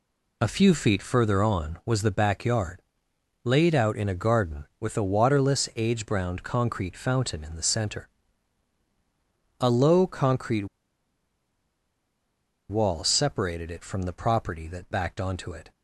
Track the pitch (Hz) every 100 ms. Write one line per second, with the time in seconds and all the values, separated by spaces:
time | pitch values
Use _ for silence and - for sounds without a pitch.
0 | _ _ _ _ 107 - 196 160 120 98
1 | - 123 110 98 107 95 78 82 - 110
2 | 107 95 104 98 117 120 85 90 _ _
3 | _ _ _ _ 120 135 170 151 110 110
4 | 101 90 110 117 90 73 - _ 110 -
5 | 98 101 123 143 135 135 - - 113 117
6 | 104 101 90 90 - 123 120 - 90 -
7 | 127 131 123 80 76 82 - 113 107 90
8 | - _ _ _ _ _ _ _ _ _
9 | _ _ _ _ _ _ 123 120 147 180
10 | 185 - 135 131 - 110 98 _ _ _
11 | _ _ _ _ _ _ _ _ _ _
12 | _ _ _ _ _ _ - 104 104 80
13 | - - 143 - 92 85 82 82 - 98
14 | 90 - 120 113 - 80 80 90 - 101
15 | 87 - 95 92 - - - _